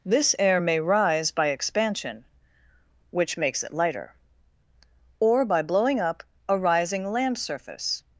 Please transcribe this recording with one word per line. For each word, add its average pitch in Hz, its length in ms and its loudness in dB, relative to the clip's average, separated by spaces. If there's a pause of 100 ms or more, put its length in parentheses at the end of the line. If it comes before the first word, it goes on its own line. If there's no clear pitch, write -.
This 254 340 2
air 190 200 4
may 165 220 0
rise 160 500 2
by 151 180 0
expansion, 143 760 -4 (880)
which 170 260 -2
makes 147 260 -2
it - 120 -12
lighter, 147 400 -4 (1040)
or 233 240 4
by 180 180 2
blowing 214 380 2
up 170 220 -2 (260)
a 196 100 2
rising 185 520 0
land 254 280 -2
surface. - 640 -8 (180)